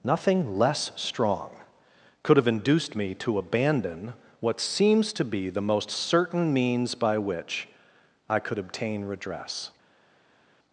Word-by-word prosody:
Nothing 170 - +1
less - - +2
strong - - -2 0.7
could 150 -1 +7
have 130 -3 +5
induced 140 +5 +2
me 100 -3 -3
to 115 -4 -2
abandon 115 - -1 0.3
what 115 -1 -1
seems 215 +1 +4
to - - 0
be 95 -3 -4
the 100 +2 -4
most 105 0 0
certain 170 - +1
means 125 -1 +1
by 110 -3 +1
which 100 -2 -4 0.6
I - - +3
could - - -5
obtain 100 +2 -5
redress. 100 -1 -7
120 Hz, 130 wpm, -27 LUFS, 105-155 Hz, 0.7 s, could